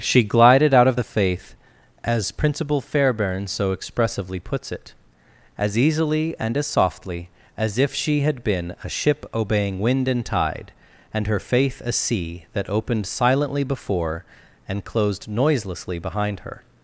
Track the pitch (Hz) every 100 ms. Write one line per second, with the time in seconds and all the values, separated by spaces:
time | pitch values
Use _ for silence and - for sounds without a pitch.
0 | - 131 107 117 120 135 151 131 123 120
1 | 117 110 95 87 - - _ _ _ _
2 | - 117 104 - 151 147 147 147 - 147
3 | 139 110 98 92 98 - 98 95 - -
4 | 113 - 92 92 - 135 - - - -
5 | _ _ _ - - - 104 104 147 156
6 | 156 156 160 - 113 127 143 - 92 -
7 | 95 87 87 _ - - 110 104 143 -
8 | - 147 143 131 113 92 87 - 98 -
9 | 147 143 - 113 104 107 101 95 110 131
10 | 131 123 113 95 78 - - _ - -
11 | _ 110 104 104 - 123 135 - 123 -
12 | - 107 82 87 - 104 - 104 - 113
13 | 101 - 123 135 143 143 131 135 - 92
14 | 80 82 - - - _ - 98 - 113
15 | 104 98 - 107 147 143 95 87 - 87
16 | 87 104 104 101 - - _ _